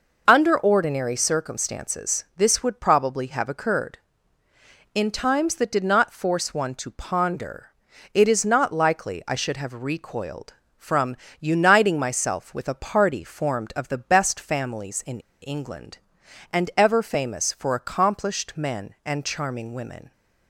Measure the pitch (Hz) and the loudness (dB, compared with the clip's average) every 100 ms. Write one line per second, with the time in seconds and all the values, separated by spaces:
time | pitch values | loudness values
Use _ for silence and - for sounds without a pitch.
0 | _ _ - 254 311 330 202 202 165 139 | _ _ 6 6 6 4 4 4 2 -2
1 | 123 123 - 160 156 120 - 104 - - | -2 -2 0 0 -2 -6 -6 -6 -8 -8
2 | - - - - 214 - 247 - - 151 | -4 -6 -6 0 2 2 -2 -2 4 4
3 | 131 135 131 139 113 135 226 175 - - | 4 -4 -6 -4 -4 -4 -2 -2 -2 -12
4 | _ _ _ _ _ _ _ _ _ 214 | _ _ _ _ _ _ _ _ _ -2
5 | 214 208 262 277 320 - 233 202 190 202 | -2 0 0 2 0 -2 -2 0 2 2
6 | - - 185 175 - 151 131 127 120 - | 2 -2 -2 -2 -2 -4 -6 -6 -12 -14
7 | - 180 180 170 92 - - _ _ - | -4 0 0 -2 -8 -12 -18 _ _ -20
8 | - - 214 214 208 240 277 160 160 160 | -2 4 4 4 2 2 0 0 0 0
9 | - 87 - 127 - 135 135 123 131 160 | -8 -10 -6 -4 -4 -6 -8 -8 -8 -8
10 | - 120 90 - - _ _ _ - 151 | -8 -8 -8 -12 -18 _ _ _ -2 0
11 | 127 127 - - 151 170 180 202 202 156 | 0 -6 -18 -8 0 4 6 8 6 2
12 | 127 - - 92 - - 135 131 - 214 | -2 -2 -2 -4 -6 -8 -6 -6 0 4
13 | 196 123 80 - 151 123 110 - 131 127 | 4 2 -10 -4 -2 -2 -4 -8 -6 -8
14 | - 185 185 - - 147 131 113 98 - | 4 4 4 -6 -4 -2 -2 -6 -8 -10
15 | - 120 - _ 139 147 120 85 - - | -10 -12 -14 _ -8 -8 -8 -12 -14 -20
16 | _ _ _ - - 175 175 - 208 226 | _ _ _ -20 -4 -2 0 4 4 4
17 | 220 151 127 92 - - - 123 - - | 0 -4 -4 -4 -6 -2 -2 -2 -4 2
18 | 190 208 202 - - - 147 113 101 _ | 2 2 -6 -6 -8 -6 -4 -6 -10 _
19 | - 147 139 - 143 123 113 123 113 85 | -6 -4 -4 -6 -6 -6 -8 -10 -12 -14
20 | - _ _ _ | -20 _ _ _